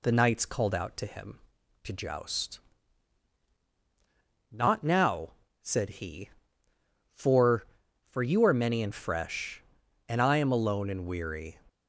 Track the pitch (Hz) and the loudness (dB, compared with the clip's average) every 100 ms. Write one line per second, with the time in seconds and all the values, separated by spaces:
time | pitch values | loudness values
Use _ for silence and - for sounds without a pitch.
0 | 123 117 120 113 - - 107 92 90 - | 2 4 4 2 -4 -2 -2 -2 -6 -8
1 | 104 - 101 - _ _ _ _ - 95 | -12 -12 -14 -18 _ _ _ _ -12 -10
2 | 80 78 - - - - _ _ _ _ | -8 -10 -8 -8 -8 -12 _ _ _ _
3 | _ _ _ _ _ _ _ _ _ _ | _ _ _ _ _ _ _ _ _ _
4 | _ _ _ _ _ 110 120 220 151 180 | _ _ _ _ _ 0 2 2 2 4
5 | 160 85 80 _ _ _ - 123 98 - | 4 0 -8 _ _ _ -2 -2 -2 -6
6 | 95 80 101 - _ _ _ _ _ _ | -12 -12 -16 -18 _ _ _ _ _ _
7 | _ _ 139 131 120 117 - _ _ _ | _ _ 4 6 6 2 -2 _ _ _
8 | _ 131 123 196 220 127 117 117 104 - | _ -4 0 4 4 4 2 0 -2 -6
9 | - 82 80 - - - _ _ _ _ | -4 -4 -4 -8 -10 -14 _ _ _ _
10 | - 113 127 147 139 123 110 101 101 95 | -6 0 2 2 2 2 2 0 -2 -4
11 | 87 87 82 78 80 - _ _ | -4 -4 -4 -6 -10 -16 _ _